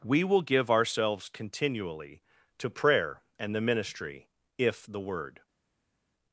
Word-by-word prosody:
"We 140 +9 +4
will 195 +1 +4
give 130 -6 +2
ourselves 110 -3 +2
continually 105 - -5 0.3
to - - -4
prayer - - +3 0.2
and 105 0 -4
the 110 - -1
ministry 110 - -2 0.3
if - - 0
the 105 -2 -8
word.. 95 -2 -7
110 Hz, 125 wpm, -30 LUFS, 100-130 Hz, 0.3 s, We